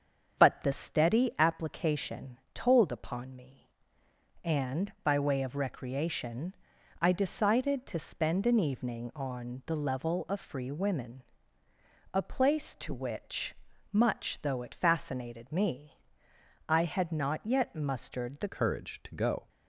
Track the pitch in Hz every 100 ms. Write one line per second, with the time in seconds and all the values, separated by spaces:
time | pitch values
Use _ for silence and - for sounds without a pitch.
0 | _ _ _ _ 160 - 143 - - -
1 | 165 226 254 - 160 - 160 - 160 151
2 | - 113 131 120 _ - 247 254 170 123
3 | - 123 131 127 127 131 _ _ _ _
4 | _ _ _ - 170 151 131 139 202 -
5 | - 143 143 139 131 139 131 - 127 131
6 | 165 - 120 117 175 - _ _ _ -
7 | 180 175 196 - 208 233 285 277 - 165
8 | - - 160 180 220 240 151 131 123 117
9 | 120 - 135 123 120 127 - 160 143 131
10 | 160 180 - 196 - 135 127 151 202 165
11 | 120 131 - _ _ _ _ _ _ _
12 | - 190 - - 262 302 - - - 123
13 | 127 110 - - - - - - - 208
14 | 233 - - - 147 131 123 - 175 165
15 | - 131 120 117 120 160 202 131 151 _
16 | _ _ _ _ - _ - 160 170 -
17 | 175 156 143 156 214 269 254 156 143 131
18 | - 127 123 143 - - 113 71 - -
19 | - 87 117 - - _